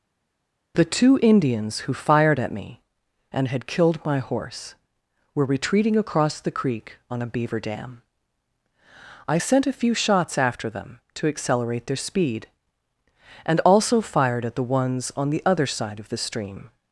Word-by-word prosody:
The 170 Hz, -, +6 dB
two 255 Hz, +10 st, +5 dB
Indians 125 Hz, -, +4 dB
who 135 Hz, -, -5 dB
fired 150 Hz, +1 st, +4 dB
at 120 Hz, -, -3 dB
me 100 Hz, -3 st, -12 dB, 0.5 s
and 135 Hz, 0 st, -1 dB
had 130 Hz, -2 st, -5 dB
killed 165 Hz, -2 st, +1 dB
my 145 Hz, -3 st, 0 dB
horse 125 Hz, -, -7 dB, 0.6 s
were 145 Hz, -1 st, +1 dB
retreating 200 Hz, -, +1 dB
across 155 Hz, -8 st, +1 dB
the 175 Hz, -, -5 dB
creek 120 Hz, -7 st, -5 dB
on 120 Hz, 0 st, -5 dB
a -, -, -5 dB
beaver 115 Hz, -1 st, -5 dB
dam. 120 Hz, +3 st, -10 dB, 1.2 s
I 150 Hz, -, +1 dB
sent 270 Hz, +10 st, +2 dB
a -, -, 0 dB
few 240 Hz, -3 st, 0 dB
shots 190 Hz, -8 st, +1 dB
after 120 Hz, -3 st, 0 dB
them 120 Hz, 0 st, -13 dB
to 160 Hz, -, -3 dB
accelerate 120 Hz, -5 st, -2 dB
their 135 Hz, -, -3 dB
speed, 135 Hz, -, -3 dB, 1.0 s
and 160 Hz, +1 st, +1 dB
also 210 Hz, +5 st, +5 dB
fired 125 Hz, -, 0 dB
at 115 Hz, -, -9 dB
the 130 Hz, -, -2 dB
ones 130 Hz, 0 st, -2 dB
on 140 Hz, +1 st, -2 dB
the 155 Hz, +2 st, -2 dB
other 180 Hz, -7 st, +3 dB
side 110 Hz, -4 st, -5 dB
of 105 Hz, -, -16 dB
the 115 Hz, -, -6 dB
stream. 100 Hz, -4 st, -7 dB
135 Hz, 160 wpm, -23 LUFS, 120-170 Hz, 1.2 s, The